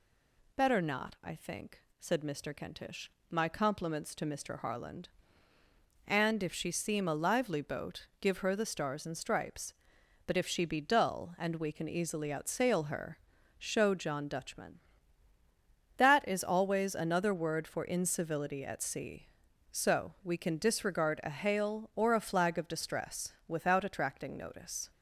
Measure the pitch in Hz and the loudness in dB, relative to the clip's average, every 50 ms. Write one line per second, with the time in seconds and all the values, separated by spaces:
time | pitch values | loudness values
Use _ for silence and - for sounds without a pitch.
0 | _ _ _ _ _ _ _ _ _ - _ - 269 262 254 196 170 151 135 - | _ _ _ _ _ _ _ _ _ -10 _ 2 4 6 6 4 4 2 -2 -4
1 | - - - _ - - - 160 - - - 95 - - - - _ _ _ _ | -6 -10 -12 _ -12 -12 -12 -10 -10 -10 -10 -10 -12 -14 -18 -20 _ _ _ _
2 | - - 180 156 151 147 143 - - 151 147 - 151 - 160 - - - - - | -2 0 0 0 0 -4 -6 -6 -8 -10 -10 -8 -10 -12 -10 -12 -12 -10 -10 -12
3 | - - _ _ _ _ 165 170 160 165 - - 214 214 202 - 180 165 156 151 | -12 -14 _ _ _ _ -2 0 0 0 0 2 2 2 2 2 -2 -2 -2 -4
4 | 170 - - - 165 151 143 139 - - 135 - - 120 117 120 151 78 - - | -4 -8 -6 -4 -4 -4 -4 -6 -8 -10 -8 -6 -4 -4 -4 -6 -8 -10 -10 -12
5 | 180 - _ - _ _ _ - _ _ _ _ _ _ _ _ _ _ _ _ | -14 -16 _ -20 _ _ _ -20 _ _ _ _ _ _ _ _ _ _ _ _
6 | _ - 196 208 214 220 226 208 190 160 - - - 180 165 - - - 208 208 | _ 0 2 4 4 4 2 0 -2 -2 -4 -4 -4 -4 -4 -2 -2 0 0 2
7 | 190 170 156 151 160 180 214 254 254 214 160 147 139 - 143 - - 180 - - | 2 2 2 2 4 4 4 2 2 0 -2 -2 -2 -4 -6 -6 -6 -6 -10 -12
8 | - _ _ _ - 196 185 - - 190 196 196 226 - - - 147 135 131 151 | -16 _ _ _ 0 0 0 2 0 0 0 0 -2 -4 -2 -2 -2 -2 -2 -4
9 | - 165 165 - - - 220 165 131 120 - - - - - _ _ - _ - | -6 -8 -8 -6 -2 0 0 0 0 -2 -8 -10 -12 -12 -12 _ _ -20 _ -20
10 | _ _ _ _ - - 175 180 165 - - - 175 156 160 156 147 - 226 233 | _ _ _ _ -4 0 0 0 0 0 0 0 0 0 0 -4 0 4 6 6
11 | 175 135 - 65 90 175 170 - 170 165 165 160 165 151 - - 165 151 - 170 | 6 4 2 -4 -8 -10 -8 -4 -4 -4 -2 -2 -2 -4 -4 -4 -6 -4 -2 -2
12 | 170 156 - 156 151 147 143 135 - - - - 254 254 220 170 151 147 139 - | -2 -2 -2 -4 -4 -2 -4 -4 -4 -6 0 2 4 4 4 2 2 0 -4 -6
13 | 50 - 160 - - _ _ _ _ _ _ _ - - - 233 214 202 196 170 | -6 -8 -12 -16 -20 _ _ _ _ _ _ _ -8 0 4 4 6 6 4 2
14 | - 165 147 147 147 143 143 131 - - - - 92 82 80 - _ - _ _ | -2 -4 -2 -2 -4 -4 -4 -6 -6 -8 -14 -14 -16 -16 -18 -20 _ -20 _ _
15 | _ _ _ _ _ _ _ _ _ _ _ _ _ _ - _ _ _ _ - | _ _ _ _ _ _ _ _ _ _ _ _ _ _ -20 _ _ _ _ 6
16 | 254 262 190 190 - - 190 180 - - 180 180 196 190 202 196 196 196 - - | 8 8 8 8 6 0 -2 -2 0 2 4 4 4 4 2 2 2 0 -2 -2
17 | 165 165 170 180 190 214 196 170 165 160 156 160 160 - - 170 - - 175 175 | 0 2 2 2 2 2 0 2 0 0 0 -2 -4 -4 -4 -4 -2 0 0 0
18 | 180 175 - - 170 156 156 143 147 143 143 139 135 - - - - - - 156 | 2 0 0 0 0 -2 -2 -2 -2 -4 -6 -6 -6 -8 -6 -6 -6 -6 -4 -6
19 | 131 120 - - - - _ _ _ _ _ _ _ - - - - 208 170 139 | -6 -8 -10 -14 -18 -20 _ _ _ _ _ _ _ -10 -6 0 2 4 4 4
20 | - - - _ - 180 175 170 - 180 160 151 - 226 226 - - 202 165 175 | 2 -4 -14 _ -4 -4 -4 -2 0 -2 -2 2 2 2 0 2 -2 -2 0 2
21 | 160 156 156 - - - 147 139 170 208 208 208 208 208 214 220 220 - _ - | 2 2 0 0 -4 -8 -6 -2 0 0 2 2 0 -2 -2 -6 -10 -8 _ 2
22 | 214 233 233 214 - - - 185 175 170 170 175 156 _ 165 - - - 156 120 | 4 4 4 4 2 2 2 4 4 4 2 -2 -4 _ -6 -6 -4 -4 -4 -4
23 | - - - - - - - _ _ - 165 160 - 180 185 190 202 190 - - | -4 -4 -8 -8 -8 -8 -10 _ _ -4 -4 0 4 4 4 4 2 0 -2 -2
24 | 147 135 - - - 135 - - - 85 - - 180 - - - - - _ _ | -2 -2 -2 -6 -10 -10 -8 -8 -10 -10 -12 -14 -14 -10 -8 -8 -8 -10 _ _